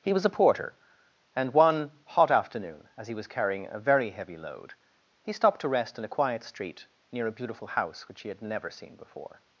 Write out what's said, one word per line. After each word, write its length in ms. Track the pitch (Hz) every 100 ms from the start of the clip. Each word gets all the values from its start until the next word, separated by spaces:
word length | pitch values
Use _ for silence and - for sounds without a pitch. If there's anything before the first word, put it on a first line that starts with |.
He 120 | 196
was 120 | 190
a 40 | 190
porter, 460 | - 175 98 - _ _ _ _ _ _
and 180 | 131 131
one 380 | 139 160 156 147 -
hot 260 | - - 151
afternoon, 580 | 127 - 117 90 76 - -
as 100 | 110
he 60 |
was 140 | 107 107
carrying 400 | 131 101 98 95
a 100 | 107
very 300 | 113 139 113
heavy 260 | 90 92
load, 380 | 82 78 58 - - _ _ _ _
he 100 | -
stopped 300 | 208 214 202
to 60 | 147
rest 300 | 131 117 -
in 60 |
a 60 | 110
quiet 340 | - 135 113
street 440 | - - 95 - - _ _
near 160 | 123 113
a 40 |
beautiful 360 | 107 120 104 101
house 400 | - 90 - -
which 140 | -
he 80 | 107
had 120 | 95
never 300 | 107 107 85
seen 240 | - -
before. 460 | - - 76 - - _ _